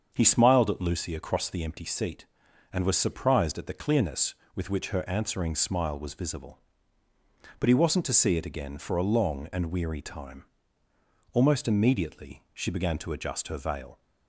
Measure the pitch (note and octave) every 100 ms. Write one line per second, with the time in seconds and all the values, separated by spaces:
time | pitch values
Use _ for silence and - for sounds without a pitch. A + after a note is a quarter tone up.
0 | _ - A2 - A#2+ C3 G#2 - F2 E2+
1 | - D#2+ - F#2 - F2+ D#2+ - E2+ -
2 | G2 - - _ _ _ _ F#2 F#2 F#2
3 | A2 - C3 B2+ D#2+ - - - - D3+
4 | F2 C2 - - _ - F#2 F#2+ - F#2+
5 | F2+ F#2+ A2 G2 E2 D#2 - F2+ D#2+ D2
6 | D2 - E2+ D2 - - _ _ _ _
7 | _ _ _ _ - - A#2+ B2 D#3+ F3+
8 | - - G#2+ E2 E2 D#2 C#2+ C#2+ - F2+
9 | F#2+ A2+ F2+ C#2 D#2 F#2 E2 F2+ E2 D2+
10 | - D#2+ C#2 C#2 - _ _ _ _ _
11 | _ _ _ A#2+ C#3 C#3 - G#2 A2+ A#2
12 | D#2+ - C#2+ C#2 _ - - E2+ F2 D#2
13 | - D2+ C#2+ - - D2+ D#2 C#2+ B1+ -
14 | _ _